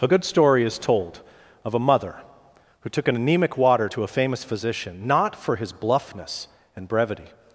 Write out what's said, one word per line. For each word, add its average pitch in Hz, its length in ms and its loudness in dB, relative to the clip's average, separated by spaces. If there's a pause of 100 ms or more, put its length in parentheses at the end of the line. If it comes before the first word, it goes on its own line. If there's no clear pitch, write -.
A - 40 0
good 180 180 2
story 139 420 4
is 110 140 -4
told 95 420 0 (440)
of 110 100 -4
a 120 40 2
mother 120 360 2 (640)
who - 80 -10
took - 200 -2
an 123 80 0
anemic 156 400 2
water 123 320 4
to 104 180 -4
a 95 40 -4
famous 131 360 -2
physician 104 640 -6
not 175 280 2
for 127 200 -2
his 101 160 -8
bluffness - 760 -4 (280)
and 92 100 -12
brevity. 107 440 -2 (240)